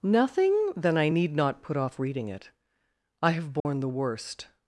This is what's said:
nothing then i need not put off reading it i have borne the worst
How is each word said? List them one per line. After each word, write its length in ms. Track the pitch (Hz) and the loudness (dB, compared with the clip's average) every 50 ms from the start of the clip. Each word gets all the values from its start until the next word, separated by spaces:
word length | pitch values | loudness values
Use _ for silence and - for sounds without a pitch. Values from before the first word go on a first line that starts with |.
| - | 2
nothing 680 | 190 214 226 262 262 - 370 381 381 403 427 427 403 - | 4 4 4 4 2 2 2 2 4 4 2 0 -2 -2
then 220 | 180 160 175 165 | 0 0 2 4
i 120 | 160 151 | 4 4
need 280 | 151 165 170 175 165 147 | 4 4 2 2 2 2
not 280 | 151 147 139 131 - | 0 0 0 -2 -4
put 140 | - - 147 | -8 -4 -2
off 220 | 143 135 127 - - | -2 -2 -2 -2 -4
reading 300 | 135 135 139 131 113 104 | -6 -4 -4 -6 -6 -6
it 220 | 92 95 - - _ _ _ _ _ _ _ _ _ _ _ _ _ _ | -8 -10 -14 -20 _ _ _ _ _ _ _ _ _ _ _ _ _ _
i 80 | - 165 | 0 0
have 220 | 165 165 165 147 | 0 0 -4 -4
borne 280 | 131 151 - 143 143 139 | -6 -4 -4 -2 -4 -2
the 80 | 135 131 | -2 -4
worst 600 | 127 131 139 127 113 110 - - - - - - _ _ _ | -2 -2 -4 -4 -4 -6 -10 -14 -14 -16 -18 -20 _ _ _